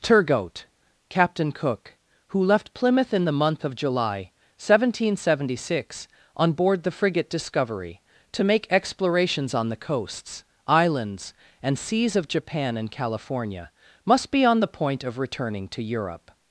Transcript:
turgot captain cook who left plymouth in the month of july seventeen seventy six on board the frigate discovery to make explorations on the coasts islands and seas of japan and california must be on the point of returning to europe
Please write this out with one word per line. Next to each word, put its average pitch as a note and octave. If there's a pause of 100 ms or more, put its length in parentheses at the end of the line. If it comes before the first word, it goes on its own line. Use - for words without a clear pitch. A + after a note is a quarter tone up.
turgot D3 (440)
captain F3
cook - (360)
who G3
left G3+
plymouth B3
in F3+
the D3
month D3+
of C3+
july A#2 (260)
seventeen A3
seventy C#3+
six - (280)
on E3
board F3+
the F3
frigate F3
discovery A2+ (300)
to -
make G#3
explorations F3
on A2+
the A2+
coasts - (220)
islands C3+ (260)
and C3+
seas A3
of F3+
japan C#3
and A2
california A2 (340)
must B3
be C4+
on A#3
the A3
point C#3
of B2
returning A2
to -
europe G#2+ (200)